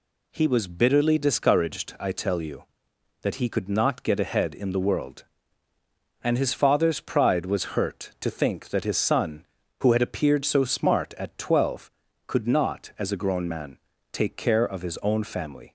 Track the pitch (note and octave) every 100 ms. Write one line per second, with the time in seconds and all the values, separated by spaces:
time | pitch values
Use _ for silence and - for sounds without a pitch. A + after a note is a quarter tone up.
0 | _ _ _ - D#3 B2 F#2+ E2+ B2 C#3+
1 | D3+ D#3 C#3+ - - G2 E2 - - -
2 | G2 - G#2 F2+ D#2+ C#2 - _ _ _
3 | _ _ G2+ - A#2+ A2+ F#2+ G2+ B2 C3
4 | - G2+ G2 A2 E2+ - G2+ F#2+ F#2+ F2+
5 | C2 - - _ _ _ _ _ _ _
6 | _ _ A#2+ A#2+ C3+ - C3+ C#3+ E3 D#3
7 | - D3+ B2 F2+ F2+ G2 - - F2 -
8 | - _ A#2 - C3+ F2 - G2 G#2 F#2+
9 | - C#3+ F2+ D2+ _ _ _ _ B2+ A#2+
10 | A#2+ - D3 D3 C#3 C#3 C3 - C#3+ G#2+
11 | - - F#2+ - - D#3+ E2+ B1+ - _
12 | _ _ - B2 A2 D3 G#2 C#2+ - -
13 | F#2+ G2 G2 F#2 F2 D#2+ D2 C2 _ _
14 | _ - G#2+ - - A2 A#2 G2 F2 E2
15 | G#2 G#2+ G#2 F#2+ D2+ C2 A#1+